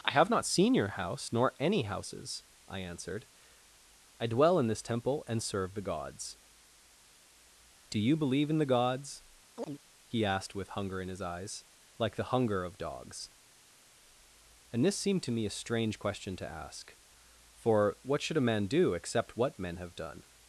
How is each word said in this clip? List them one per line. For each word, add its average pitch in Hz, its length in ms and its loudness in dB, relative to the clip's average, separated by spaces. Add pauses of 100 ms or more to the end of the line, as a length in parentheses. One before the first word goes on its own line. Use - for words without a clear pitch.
"'I 107 80 2
have 151 180 6
not 190 160 2
seen 220 280 4
your 123 160 4
house 95 420 -6
nor 120 280 4
any 170 240 2
houses,' - 600 -8 (240)
I 95 120 -8
answered. 90 460 -8 (960)
'I 117 80 -2
dwell 151 320 6
in 123 80 4
this 107 140 0
temple 127 460 -2
and 113 140 0
serve 95 320 -2
the 104 80 -6
gods.' 76 560 -8 (1500)
"'Do 110 100 0
you 120 160 4
believe 147 340 0
in 156 80 2
the 156 80 4
gods?' 127 580 0 (840)
he 113 180 0
asked 95 300 -2
with 95 140 -6
hunger 95 320 -6
in 92 80 -6
his 92 120 -10
eyes, 90 440 -8 (340)
like 110 160 0
the - 160 -4
hunger 113 320 2
of 90 140 -8
dogs. - 540 -10 (1400)
And 120 140 2
this 196 120 2
seemed 196 260 0
to - 80 -4
me 113 140 0
a 98 60 -2
strange 113 480 -2
question 98 400 -6
to 95 140 -10
ask, - 460 -14 (560)
for 104 500 4
what 139 180 0
should - 160 -2
a 127 120 4
man 107 180 2
do 139 260 4
except - 440 -2
what - 220 0
men 87 180 -6
have 90 180 -10
done? 78 300 -10 (240)